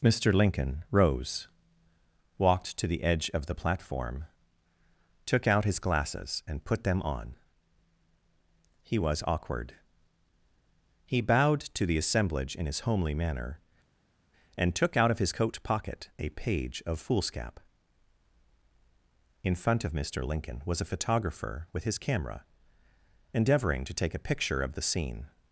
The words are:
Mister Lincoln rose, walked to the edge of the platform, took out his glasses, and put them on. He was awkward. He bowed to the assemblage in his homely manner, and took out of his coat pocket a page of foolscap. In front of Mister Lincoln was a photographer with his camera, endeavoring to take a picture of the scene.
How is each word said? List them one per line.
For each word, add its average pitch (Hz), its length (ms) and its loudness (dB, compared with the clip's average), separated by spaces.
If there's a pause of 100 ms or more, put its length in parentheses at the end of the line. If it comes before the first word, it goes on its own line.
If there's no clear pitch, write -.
Mister 113 300 6
Lincoln 82 560 2
rose, 71 580 4 (920)
walked 92 380 4
to - 100 -2
the 82 160 -2
edge 82 320 2
of 73 100 -2
the 85 80 -6
platform, 67 720 -4 (1000)
took - 180 2
out 104 180 6
his 104 140 0
glasses, - 720 -2
and 76 180 -6
put - 180 0
them 92 200 2
on. 60 320 -6 (1500)
He - 160 -2
was 76 300 0
awkward. 62 460 -4 (1300)
He 123 160 0
bowed 139 400 4 (140)
to - 100 0
the 82 140 2
assemblage 78 560 0
in 82 100 -4
his 71 140 -4
homely 92 340 0
manner, 73 460 -4 (960)
and 87 180 2
took - 220 0
out 117 120 6
of 113 100 0
his 98 120 2
coat - 360 -2
pocket - 440 -4 (100)
a 76 120 -4
page 69 560 -4
of 82 120 -2
foolscap. - 600 -4 (1800)
In 92 100 4
front 113 300 0
of 85 80 -2
Mister 71 320 -2
Lincoln 67 400 -4
was 87 160 -2
a - 80 -4
photographer 92 840 -4
with 87 100 -4
his 113 140 -2
camera, 73 460 -4 (920)
endeavoring 110 500 4
to - 80 -8
take 85 220 -2
a - 120 -8
picture 71 360 -2
of 67 140 -4
the 73 60 -6
scene. 65 440 -4 (260)